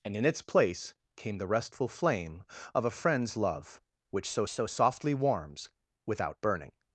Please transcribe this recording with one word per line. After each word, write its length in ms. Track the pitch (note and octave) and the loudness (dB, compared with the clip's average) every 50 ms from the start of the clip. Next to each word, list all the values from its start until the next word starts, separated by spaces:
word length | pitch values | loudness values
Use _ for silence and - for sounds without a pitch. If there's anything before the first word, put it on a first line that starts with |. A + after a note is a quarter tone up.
| _ | _
And 140 | G#2 G2+ | -4 -2
in 80 | G#2 A#2+ | 2 2
its 160 | D#3 E3 - | 2 2 0
place 540 | - - - F#3+ B2+ F2+ F2+ - - - _ _ _ _ _ | -10 4 6 6 6 6 2 -4 -10 -14 _ _ _ _ _
came 220 | - - A#2 G2+ | -10 -8 -8 -6
the 80 | F#2 F#2+ | -4 -2
restful 420 | F#2 G#2 A#2 - - - - C3 | 0 0 0 0 -4 -4 -4 -4
flame 560 | A#2 - - F3 E3 C3 F#2+ E2+ D#2+ D#2+ F2+ G2+ _ - - - - _ | -4 -2 0 0 2 2 0 -2 -8 -10 -14 -16 _ -18 -18 -18 -2 _
of 120 | C3 A2+ | 0 0
a 60 | A#2+ | 0
friend's 460 | - - - F3 D3+ B2+ A#2+ A2 - | -2 2 2 2 4 4 0 -2 0
love, 460 | A2+ G#2 F#2 D#2+ D2 D2 - - - _ _ _ _ _ _ | 0 0 0 0 -2 -10 -14 -20 -20 _ _ _ _ _ _
which 180 | - G2 - | -4 -4 -4
so 200 | - - A#2+ G#2 G2 | -2 0 0 0 0
so 180 | - - A2+ | -2 -4 -4
softly 480 | G#2 - - A#2+ B2 B2+ - - D3 C#3+ | -4 2 4 4 2 2 0 -2 -2 0
warms 560 | C3 C3+ C#3 A#2+ F2 D#2 D2+ C#2+ - - - _ _ _ _ _ _ _ | 2 2 2 2 0 -4 -10 -14 -16 -16 -18 _ _ _ _ _ _ _
without 340 | - G#2+ - F#2+ D2 - _ - | -4 -2 -2 -2 -4 -4 _ 0
burning. 300 | G#2+ G2 E2 C#2+ C#2 _ _ _ _ | 0 0 0 -4 -12 _ _ _ _